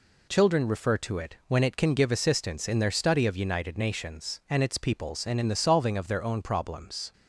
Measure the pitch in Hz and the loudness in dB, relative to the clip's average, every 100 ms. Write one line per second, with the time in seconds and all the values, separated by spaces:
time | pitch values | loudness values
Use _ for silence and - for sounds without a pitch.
0 | _ _ _ - 196 165 120 107 - 107 | _ _ _ 4 6 4 2 0 0 0
1 | - 92 82 - _ 123 131 - 160 131 | -2 -6 -6 -14 _ 2 2 2 0 4
2 | 131 120 - 143 - 78 - 113 107 - | 2 2 2 0 -2 -6 -2 2 2 2
3 | 165 165 113 90 95 87 87 80 110 - | 2 2 2 0 -2 -2 -4 -4 -4 -4
4 | 82 80 - - _ 143 131 - - - | -10 -10 -10 -12 _ 0 0 -2 -2 -2
5 | 76 80 - 120 117 104 - 165 120 101 | -4 -6 -4 0 0 0 4 4 2 -2
6 | 90 101 113 113 - 98 76 78 85 - | -2 -2 -2 -4 -2 -4 -4 -10 -12 -12
7 | - _ | -12 _